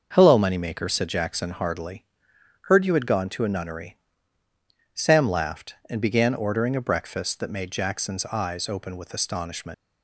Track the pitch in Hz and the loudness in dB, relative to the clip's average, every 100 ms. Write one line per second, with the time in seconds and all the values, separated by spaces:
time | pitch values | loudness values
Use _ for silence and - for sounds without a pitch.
0 | _ - 185 120 98 90 85 - 90 - | _ 8 10 10 4 0 -4 -4 -6 -4
1 | 87 90 82 - 87 87 90 82 82 98 | -2 -2 -4 -4 -8 -4 -4 -4 -8 -12
2 | _ _ _ _ _ _ - 190 190 165 | _ _ _ _ _ _ 2 4 4 0
3 | 123 101 95 - 110 95 85 82 90 _ | 2 0 0 -4 -2 -2 -6 -10 -12 _
4 | _ _ _ _ _ _ _ _ _ - | _ _ _ _ _ _ _ _ _ -4
5 | - 156 127 87 78 - - - - 113 | 4 6 6 0 -2 -8 -16 -20 -10 -4
6 | 104 117 117 135 104 104 120 135 120 85 | 0 2 2 0 -4 -2 -2 -2 -2 -2
7 | - - 92 - - 101 95 - 95 95 | -2 -8 -8 -8 -8 -6 -6 -4 -4 -4
8 | - 95 - 113 92 90 - 98 95 90 | -6 -6 -6 -4 -4 -6 -6 -6 -8 -12
9 | 90 - - 92 85 87 85 85 _ _ | -10 -8 -6 -6 -8 -10 -12 -16 _ _